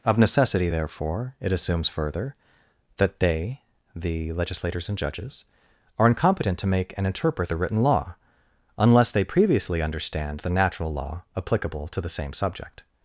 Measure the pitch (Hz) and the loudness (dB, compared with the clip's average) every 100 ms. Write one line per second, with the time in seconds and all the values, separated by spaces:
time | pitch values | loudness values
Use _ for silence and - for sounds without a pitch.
0 | 120 110 107 - 127 95 87 82 78 - | 2 4 4 4 2 2 0 -2 -4 -6
1 | 78 90 127 - 92 92 - 85 80 - | -4 -4 -6 -6 -2 -2 0 -2 -2 -2
2 | 76 82 127 - _ _ _ _ _ - | -4 -4 -8 -10 _ _ _ _ _ 0
3 | 98 _ 90 80 92 139 _ _ _ 85 | 0 _ 0 0 -4 -8 _ _ _ -6
4 | 85 82 80 82 85 87 87 - - 104 | -4 -4 -4 -4 -4 -4 -4 -4 -4 -4
5 | 73 - 123 - - _ _ _ _ - | -4 -6 -10 -10 -12 _ _ _ _ 2
6 | 117 117 175 190 101 90 98 92 90 - | 4 6 2 2 -2 0 0 0 0 -2
7 | 95 92 160 - 87 82 90 107 131 113 | -2 0 -2 0 -2 -2 0 2 2 2
8 | - - _ _ _ _ _ - 110 120 | -2 -16 _ _ _ _ _ 2 6 6
9 | 117 104 95 175 208 127 - 85 78 78 | 6 0 2 2 4 4 2 -2 -2 -2
10 | - 80 76 76 90 90 95 - 80 73 | -4 -4 -4 -4 -2 2 2 0 -6 -4
11 | 69 82 _ - - 110 95 76 76 - | -6 -10 _ -10 -2 -2 -2 -8 -6 -6
12 | 82 - 71 - 98 - - - _ _ | -6 -6 -6 -4 -4 -4 -16 -18 _ _